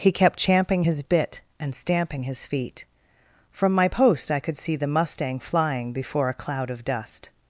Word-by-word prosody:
He 195 Hz, -, +6 dB
kept 180 Hz, 0 st, +3 dB
champing 185 Hz, -1 st, +3 dB
his 165 Hz, -3 st, +1 dB
bit 160 Hz, +2 st, 0 dB, 0.2 s
and 140 Hz, -4 st, -6 dB
stamping 165 Hz, -2 st, -1 dB
his 130 Hz, -1 st, -2 dB
feet. 130 Hz, -4 st, -6 dB, 0.7 s
From 195 Hz, -1 st, +1 dB
my 185 Hz, -1 st, +4 dB
post 190 Hz, -, +3 dB
I 145 Hz, -2 st, +1 dB
could 150 Hz, +1 st, -5 dB
see 160 Hz, +4 st, +1 dB
the 145 Hz, -1 st, -3 dB
mustang 145 Hz, -4 st, +1 dB
flying 130 Hz, -2 st, -2 dB
before 135 Hz, +1 st, -2 dB
a 130 Hz, -, -3 dB
cloud 135 Hz, -1 st, -5 dB
of 120 Hz, -2 st, -8 dB
dust. 120 Hz, -4 st, -4 dB
150 Hz, 185 wpm, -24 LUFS, 130-175 Hz, 0.7 s, He